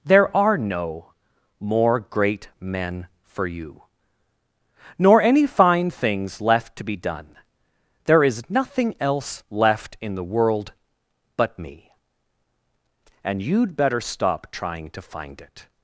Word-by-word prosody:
There 195 0 +6
are 205 +2 +4
no 85 - -6 0.5
more 115 +3 +2
great 105 -1 -2
men 90 -1 -7 0.2
for 100 -1 -6
you, 85 -2 -11 1.1
nor 200 +5 +8
any 275 +6 +5
fine 180 -8 +4
things 95 - -4
left 115 +1 +1
to - - -10
be 105 - -5
done. 80 -5 -9 0.7
There 160 -1 +6
is 120 -4 -1
nothing 255 0 -1
else 140 -1 -3
left 110 +1 +1
in 105 -3 -7
the 90 - -6
world 110 +2 -1 0.6
but - - -1
me. - - -16 1.3
And 100 0 -3
you'd 195 - 0
better 135 -5 +1
stop 110 - -3
trying 80 -2 -8
to - - -13
find 70 -3 -14
it." - - -22
110 Hz, 130 wpm, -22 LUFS, -, 1.3 s, nor